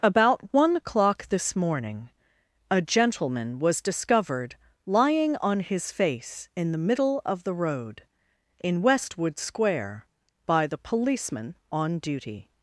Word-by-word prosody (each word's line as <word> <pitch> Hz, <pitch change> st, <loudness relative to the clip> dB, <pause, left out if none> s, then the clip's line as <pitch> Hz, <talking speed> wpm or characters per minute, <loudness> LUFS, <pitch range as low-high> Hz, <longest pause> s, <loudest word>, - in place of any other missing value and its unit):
"About 220 Hz, 0 st, +5 dB
one 315 Hz, +5 st, +6 dB
o'clock 205 Hz, -11 st, +1 dB
this 195 Hz, 0 st, -1 dB
morning, 120 Hz, -, -3 dB, 0.6 s
a 190 Hz, -1 st, +4 dB
gentleman 150 Hz, -, +1 dB
was 165 Hz, +2 st, +2 dB
discovered 175 Hz, -, 0 dB, 0.3 s
lying 295 Hz, +10 st, +3 dB
on 200 Hz, 0 st, 0 dB
his 185 Hz, -2 st, -3 dB
face 140 Hz, -, -3 dB
in 170 Hz, -2 st, -2 dB
the 160 Hz, -, -2 dB
middle 270 Hz, -, +1 dB
of 190 Hz, -2 st, -3 dB
the 190 Hz, -, -3 dB
road, 145 Hz, -11 st, -5 dB, 0.6 s
in 175 Hz, 0 st, -1 dB
Westwood 175 Hz, -, +2 dB
Square, 140 Hz, -, -2 dB, 0.4 s
by 160 Hz, -2 st, +3 dB
the 155 Hz, -, -7 dB
policeman 230 Hz, -, -3 dB
on 155 Hz, +2 st, -2 dB
duty. 130 Hz, -9 st, -8 dB
175 Hz, 130 wpm, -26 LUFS, 150-225 Hz, 0.6 s, one